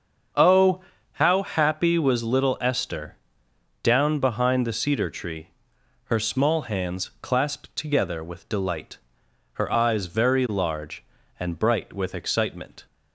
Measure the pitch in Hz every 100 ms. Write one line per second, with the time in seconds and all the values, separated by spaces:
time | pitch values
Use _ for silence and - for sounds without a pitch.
0 | _ _ _ - 170 190 190 185 - _
1 | _ - 160 190 190 - 151 151 170 170
2 | 139 120 117 131 135 - 123 123 - 80
3 | 76 - _ _ _ _ _ _ 117 123
4 | 147 151 131 110 123 127 117 107 - 135
5 | 87 - 87 80 78 _ _ _ _ _
6 | _ 113 - 131 143 160 123 101 90 92
7 | - _ - 127 147 - - - 151 139
8 | 90 82 82 85 _ 104 95 82 - -
9 | _ _ _ _ _ - 104 117 117 110
10 | 90 104 123 131 123 98 85 78 78 -
11 | _ _ _ _ 90 82 113 107 - 98
12 | 92 92 - - 110 85 - - - _
13 | _